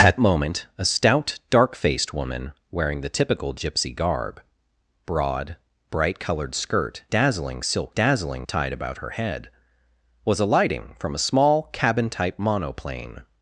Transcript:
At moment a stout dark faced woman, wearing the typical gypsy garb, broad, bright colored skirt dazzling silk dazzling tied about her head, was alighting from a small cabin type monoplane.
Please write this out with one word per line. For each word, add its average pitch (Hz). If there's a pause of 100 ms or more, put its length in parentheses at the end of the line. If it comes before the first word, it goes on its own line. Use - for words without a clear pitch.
At -
moment 85 (100)
a 98
stout - (100)
dark 127
faced -
woman, 64 (180)
wearing 73
the 71
typical 85
gypsy 65
garb, 71 (680)
broad, 71 (340)
bright 82
colored 76
skirt -
dazzling 90
silk -
dazzling 90
tied 69
about 65
her 60
head, 78 (760)
was 104
alighting 104
from 73
a 73
small 147 (100)
cabin 117
type 92
monoplane. 67 (180)